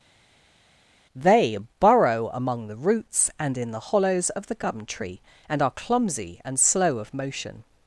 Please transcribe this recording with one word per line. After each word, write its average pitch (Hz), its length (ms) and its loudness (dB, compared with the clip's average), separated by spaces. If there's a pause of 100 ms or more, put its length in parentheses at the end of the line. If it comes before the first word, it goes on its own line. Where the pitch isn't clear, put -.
(1160)
They 151 400 4 (240)
burrow 139 540 4
among 123 340 -4
the 107 80 -12
roots 196 540 -2 (100)
and 139 160 -2
in 117 160 -6
the - 80 -8
hollows 190 500 2
of - 180 -8
the 233 60 -6
gum 117 300 -6
tree, 92 380 -10 (260)
and 147 140 -2
are 131 80 2
clumsy 160 760 -2
and 131 160 -6
slow 175 380 2
of 107 160 -10
motion. 135 500 -8 (220)